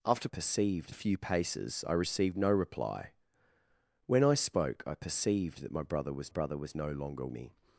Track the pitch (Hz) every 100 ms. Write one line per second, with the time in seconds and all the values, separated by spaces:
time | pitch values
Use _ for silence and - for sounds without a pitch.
0 | - 123 - - - - 101 90 - -
1 | 104 95 - 90 85 - 55 - - 85
2 | 90 - 95 92 98 101 87 - 55 50
3 | - _ _ _ _ _ _ _ _ _
4 | - 127 143 139 - 92 71 - - 78
5 | - - 110 104 87 - 67 80 73 78
6 | 69 69 71 - 73 73 71 78 73 71
7 | 71 67 64 58 62 _ _